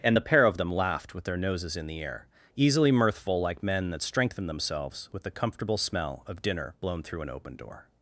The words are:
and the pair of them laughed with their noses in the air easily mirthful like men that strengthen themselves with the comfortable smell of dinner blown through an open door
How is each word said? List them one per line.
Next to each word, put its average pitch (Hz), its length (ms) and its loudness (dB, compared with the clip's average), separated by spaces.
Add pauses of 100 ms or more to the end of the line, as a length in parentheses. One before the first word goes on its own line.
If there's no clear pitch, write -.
and 113 140 6
the 110 60 6
pair 143 240 6
of 95 120 4
them 90 160 -2
laughed 92 400 -2
with 90 120 -8
their 90 120 -2
noses 90 380 -2
in 80 120 -6
the 80 140 -6
air 67 260 -10 (280)
easily 143 360 6
mirthful 107 500 4
like 87 220 -2
men 95 260 0
that 80 140 -6
strengthen 117 420 -2
themselves 78 680 -6
with 98 120 -10
the - 80 -8
comfortable 107 460 -4
smell 76 500 -4
of 87 140 -10
dinner 85 380 -4
blown 90 220 -4
through 82 200 -8
an 71 80 -6
open 65 260 -12
door - 320 -16 (140)